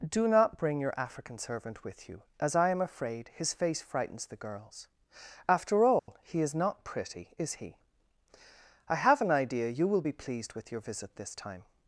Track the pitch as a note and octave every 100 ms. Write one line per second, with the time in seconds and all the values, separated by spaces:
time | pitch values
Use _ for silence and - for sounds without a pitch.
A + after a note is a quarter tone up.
0 | D#3 A3 A3+ A3 A3 - D#3+ D3 C3+ -
1 | B2+ - - A#2 - A#2 A2+ A2 G#2+ -
2 | - F#2+ _ _ D3 E3+ F3+ F#3 F#3 -
3 | A#2+ A#2 A#2 - E3 - F3 D#3 - C#3
4 | A#2 A2+ - A2 A2 G#2 G#2+ - - _
5 | _ - - - - F3+ - G#3 A#3+ A3
6 | - - - E3+ D3+ D#3 F#3+ - - -
7 | F#2 - E2+ - D#3+ - F#2+ - _ _
8 | _ _ _ - - - - _ - D#3+
9 | B3 C#4 G#3 C#3+ B2+ B2 A#2 B2 F#3 G3+
10 | D3+ - - A#2+ A2 A2 - A#2 A2+ G#2+
11 | G#2 - G2+ - G#2 F#2 - _